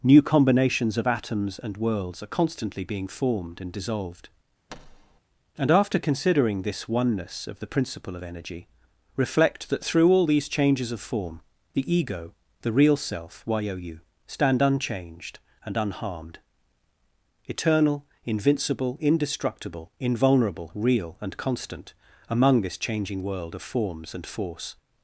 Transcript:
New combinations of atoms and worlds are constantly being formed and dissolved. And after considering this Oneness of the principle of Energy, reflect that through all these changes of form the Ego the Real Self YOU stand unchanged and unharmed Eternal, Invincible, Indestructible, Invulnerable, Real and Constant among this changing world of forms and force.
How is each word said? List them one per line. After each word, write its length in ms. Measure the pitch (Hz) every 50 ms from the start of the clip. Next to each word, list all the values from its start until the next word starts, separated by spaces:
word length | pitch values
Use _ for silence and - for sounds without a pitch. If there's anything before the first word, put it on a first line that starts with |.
| -
New 200 | 127 139 147 143
combinations 720 | - 156 151 139 131 123 127 131 131 - - 120 110 101
of 80 | 117 104
atoms 540 | 123 117 110 - - 117 104 101 101 95 -
and 160 | - 110 95
worlds 460 | 104 110 113 110 104 92 90 87 - 107
are 100 | - -
constantly 500 | - 170 160 - - 117 101 - 101 92
being 240 | - 107 98 95
formed 540 | 95 - - 135 127 117 101 87 85 85 -
and 100 | 95 90
dissolved. 580 | 87 107 95 117 113 107 95 87 87 - - - _ _ _ _ _ _ _ _ - - - - - - _ _ _ _ _ _ _ _ _ _ _
And 140 | - 143 127
after 300 | 160 190 202 - - -
considering 640 | - 160 139 135 - 185 175 151 123 110 101 95
this 260 | 92 107 98 - - -
Oneness 580 | 113 120 123 123 110 95 85 - - - -
of 140 | 107 101 _
the 60 | 107
principle 500 | - - 139 127 - - - - - 90
of 80 | 87 87
Energy, 420 | 87 87 85 82 - 87 87 87 _ _ _ _ _ _ _ _ _ _
reflect 540 | - 127 - - 156 160 156 - - - -
that 160 | 139 - -
through 260 | - - 165 165 180
all 160 | 185 185 180
these 220 | 151 151 147 139 -
changes 420 | - - 143 143 139 123 127 113
of 100 | 120 104
form 400 | - - 131 110 92 85 80 82 _ _ _ _ _ _ _
the 200 | - - - 175
Ego 380 | 175 156 - 98 85 85 85 _ _ _ _ _ _
the 100 | - 117
Real 240 | 110 127 147 151 147
Self 480 | 143 - - 107 85 82 82 - - -
YOU 540 | 110 110 110 107 104 95 92 90 85 80 80 _ _ _ _ _
stand 340 | - - - 151 135 131 120
unchanged 760 | 139 139 135 135 - - 110 92 87 85 82 87 - - - - _ _ _ _ _
and 120 | 107 101
unharmed 600 | 110 110 101 95 - 120 101 90 80 80 82 82 - _ _ _ _ _ _ _ _ _ _ _ _ _ _ _ _ _ _ _ _ _
Eternal, 600 | - 156 - - 165 156 156 156 147 147 143 _ _ _ _ _
Invincible, 720 | 123 110 107 98 143 147 139 - - 135 127 131 127 127 -
Indestructible, 840 | 156 147 160 156 147 139 - - - 120 - _ - 101 85 82 80 _ _ _
Invulnerable, 720 | 127 123 123 107 131 135 135 131 117 104 82 87 85 80 -
Real 420 | 104 110 127 127 110 87 82 80 _
and 160 | 107 101 -
Constant 560 | - - 131 127 - - - - 78 - - _ _ _ _ _ _ _ _
among 340 | 117 117 127 139 135 120
this 140 | 95 90 -
changing 460 | - - - 110 107 101 92 101 95
world 320 | 90 101 98 92 85 85 87
of 80 | 90
forms 500 | - - - 123 110 95 85 80 80 -
and 140 | - 90 82
force. 480 | - - - 101 87 82 - - - - _ _ _ _ _